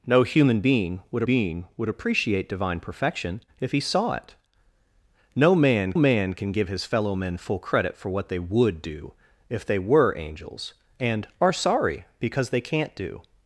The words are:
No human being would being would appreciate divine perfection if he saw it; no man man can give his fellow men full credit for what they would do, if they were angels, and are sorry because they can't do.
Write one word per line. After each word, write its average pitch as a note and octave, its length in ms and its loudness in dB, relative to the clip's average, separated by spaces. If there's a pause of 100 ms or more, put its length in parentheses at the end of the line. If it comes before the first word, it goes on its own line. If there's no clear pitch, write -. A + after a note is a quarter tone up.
No B2+ 180 6
human B2 380 4
being F#2+ 400 0 (100)
would A#2 120 0
being G2 420 0 (100)
would A2 120 -2
appreciate G#2+ 600 -2
divine F2+ 320 -2
perfection G2 640 -6 (180)
if B2+ 100 -4
he D3 100 0
saw G3+ 320 -2
it; - 220 -10 (1000)
no D#3+ 200 4
man A#2 400 4
man A#2+ 380 4
can G2 200 -4
give G2+ 160 0
his F#2+ 160 -6
fellow G#2 300 -2
men F#2 220 -4
full F#2+ 220 -4
credit F#2+ 380 -2
for - 120 -10
what F#2+ 200 -4
they F2+ 100 -4
would F2+ 440 0
do, D#2 300 -12 (360)
if A#2 160 -6
they G2+ 140 0
were A2+ 380 2
angels, - 560 -12 (260)
and A2+ 280 -2 (140)
are F3+ 120 4
sorry E3+ 520 0 (140)
because A#2+ 300 -2
they B2 120 0
can't D#3 340 -4
do. - 280 -8 (240)